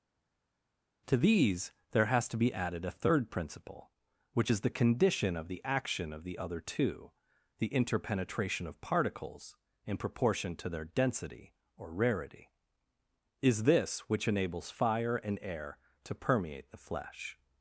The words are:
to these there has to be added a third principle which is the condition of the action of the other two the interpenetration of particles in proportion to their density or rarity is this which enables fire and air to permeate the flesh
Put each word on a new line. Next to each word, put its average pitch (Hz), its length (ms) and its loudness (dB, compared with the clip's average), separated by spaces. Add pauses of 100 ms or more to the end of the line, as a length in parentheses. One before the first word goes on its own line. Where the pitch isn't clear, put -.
(1080)
to 131 100 4
these 127 540 4 (200)
there 110 160 4
has 120 220 2
to 117 80 -4
be 117 160 2
added 87 320 -4
a 87 60 -2
third 151 400 2
principle - 600 -8 (420)
which 117 180 0
is 107 120 2
the - 180 -2
condition 117 580 4
of 82 120 -6
the 92 160 -8
action 123 480 -4
of 78 120 -10
the 90 140 -8
other 87 220 -4
two - 520 -2 (460)
the 110 160 -2
interpenetration 101 920 -2
of - 160 -10
particles - 720 -2 (280)
in 101 140 -4
proportion 98 580 0
to - 140 -8
their 82 140 -4
density 90 720 -4 (220)
or 82 160 -12
rarity 95 600 -2 (880)
is 110 240 4
this 131 440 4
which 107 200 0
enables 92 420 0
fire 117 460 0
and 104 260 -2
air 76 380 -8 (240)
to - 100 -6
permeate 82 560 0
the - 80 -16
flesh - 640 -8 (200)